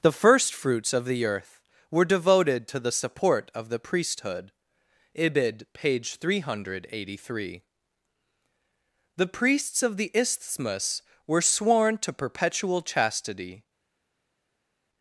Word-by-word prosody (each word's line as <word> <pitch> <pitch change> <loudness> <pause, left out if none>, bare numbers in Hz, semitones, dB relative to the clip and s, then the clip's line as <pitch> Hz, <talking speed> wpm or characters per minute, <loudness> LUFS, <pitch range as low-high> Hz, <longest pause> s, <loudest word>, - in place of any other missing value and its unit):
The 165 - +6
first 235 - +6
fruits 125 -5 -1
of 125 -1 0
the 125 -2 -1
earth 100 -4 -5 0.3
were 170 +3 +4
devoted 180 - +3
to 135 - -6
the 120 -1 -3
support - - 0
of 115 0 -9
the 120 -1 -4
priesthood. 155 - -4 0.6
(Ibid., 145 -9 0
page 125 -6 -2
three 185 +5 0
hundred 95 - -7
eighty 100 -2 -9
three.) 105 -7 -8 1.5
The 185 +1 +2
priests 265 +8 +1
of 230 -5 0
the 210 -4 -3
Isthmus 245 +2 -1 0.2
were 165 +2 +2
sworn 220 +5 +4
to - - -3
perpetual 180 +1 -2
chastity. 105 - -3
150 Hz, 120 wpm, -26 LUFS, -, 1.5 s, The